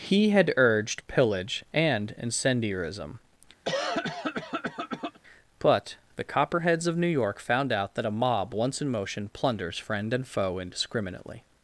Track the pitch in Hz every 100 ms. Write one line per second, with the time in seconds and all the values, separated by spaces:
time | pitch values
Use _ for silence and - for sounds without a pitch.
0 | - 196 214 202 160 - 123 107 110 -
1 | - - 120 98 95 - - 147 160 113
2 | 104 - 117 - 135 123 110 95 82 85
3 | 76 - _ _ - - - 554 - -
4 | - 719 - - - - - - - -
5 | - - - - _ _ 151 110 - -
6 | _ - - 131 151 175 170 165 170 170
7 | 175 151 107 - - 120 139 107 98 -
8 | 113 107 127 110 92 101 127 - 147 117
9 | 98 - 104 - 139 107 85 - - 104
10 | 107 127 131 - 95 92 90 - - 120
11 | 92 90 - 113 _ _